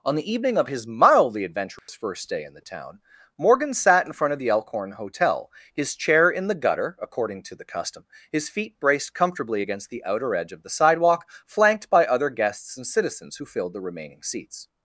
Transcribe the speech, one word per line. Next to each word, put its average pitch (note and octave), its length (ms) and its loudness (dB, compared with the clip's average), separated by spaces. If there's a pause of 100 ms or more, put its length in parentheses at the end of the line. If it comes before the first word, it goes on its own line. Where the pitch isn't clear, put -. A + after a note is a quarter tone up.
On C#3 120 0
the D#3 160 -4
evening A#3+ 260 0
of C#3+ 100 2
his B2+ 200 -8
mildly B2+ 560 4
adventurous F#2+ 500 -8
first - 340 -8
day E2 160 -6
in D2 120 -18
the D2 60 -20
town, D2+ 400 -16 (360)
Morgan B3+ 340 4
sat F#3 360 4
in D#3 60 -12
front D3 200 0
of - 60 -6
the B2+ 100 -2
Elkhorn G#2 440 -2
hotel, G2+ 580 -2 (240)
his C#3+ 200 -4
chair D#3+ 360 4
in F#3+ 160 -4
the G#3 80 -2
gutter, A#2 440 0
according G#2 440 -6
to - 120 -16
the - 100 -20
custom, - 400 -8 (260)
his D3+ 180 -4
feet G#3+ 300 -8
braced C#3+ 340 0
comfortably C3+ 480 -2
against G2+ 300 -4
the A#2+ 160 -12
outer G#2+ 320 -2
edge E2+ 160 -6
of E2 100 -20
the - 60 -18
sidewalk, E3+ 600 2 (160)
flanked G#3 440 2
by E3+ 160 6
other B2+ 240 0
guests A2 480 -4
and B2+ 80 -14
citizens D#3 520 -4
who - 100 -12
filled F2+ 260 -6
the G2 100 -10
remaining D#2 400 -10
seats. - 460 -12 (160)